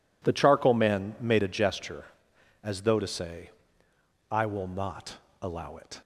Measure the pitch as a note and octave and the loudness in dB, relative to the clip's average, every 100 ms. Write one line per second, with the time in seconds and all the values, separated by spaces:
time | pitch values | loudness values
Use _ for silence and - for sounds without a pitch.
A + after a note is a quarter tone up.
0 | _ _ - - D3 C#3+ C3+ A#2 A2 G2+ | _ _ -2 4 6 6 4 4 4 2
1 | G2 A2 A#2 A2 G2 F#2 G2+ - - D2 | -4 -6 2 2 2 0 0 0 -12 -14
2 | - _ _ _ _ _ G#2 F#2+ G#2+ A2 | -16 _ _ _ _ _ -10 -2 0 0
3 | F#2+ - E2+ E2+ - _ _ _ _ _ | -2 -6 -10 -10 -16 _ _ _ _ _
4 | _ _ _ G#2+ A2 G2+ F#2 F#2 G2 D2+ | _ _ _ -2 -2 -4 -6 -6 -6 -8
5 | - - _ _ F#2+ E2+ D2 D#2 - - | -16 -18 _ _ -10 -8 -12 -16 -18 -20